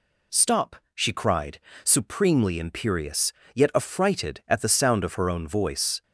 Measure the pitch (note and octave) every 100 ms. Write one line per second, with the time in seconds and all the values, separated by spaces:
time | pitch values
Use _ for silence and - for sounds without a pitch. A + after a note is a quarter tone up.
0 | _ _ _ - - A3+ - - _ -
1 | - - G#2+ E2+ D2 - _ - - -
2 | G#2+ - F#3+ D3 G2+ E2 E2 - A#2 F2
3 | D2 - - _ - A#2 C#3 D3+ - -
4 | G3 F3+ D#2+ C2+ - G2+ A2 - C3 A2+
5 | E2+ - F2+ F2 D#2+ G#2 F2+ C#2 - -
6 | _